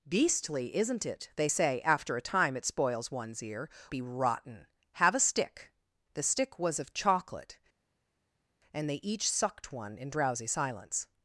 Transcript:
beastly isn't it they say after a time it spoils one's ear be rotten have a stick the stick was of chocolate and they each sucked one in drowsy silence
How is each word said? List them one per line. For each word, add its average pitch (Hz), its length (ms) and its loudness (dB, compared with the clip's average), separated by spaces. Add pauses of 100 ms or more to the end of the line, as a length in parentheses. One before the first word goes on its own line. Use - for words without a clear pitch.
beastly 151 680 0
isn't 220 300 0
it 117 300 -6
they 202 120 2
say 151 360 2
after 147 340 2
a 120 60 -2
time 165 340 2
it 123 100 -6
spoils 123 460 -2
one's 113 320 -8
ear 110 260 -8 (220)
be 131 100 -4
rotten 123 680 -2 (260)
have 180 200 6
a 269 60 0
stick - 520 0 (440)
the 147 80 -4
stick - 340 0
was 170 220 0
of 143 140 -8
chocolate - 680 0 (1160)
and 151 160 -4
they 143 60 -2
each 208 340 -2
sucked - 420 -2
one 107 240 -8
in 135 140 -8
drowsy 127 380 0
silence 131 600 -4 (160)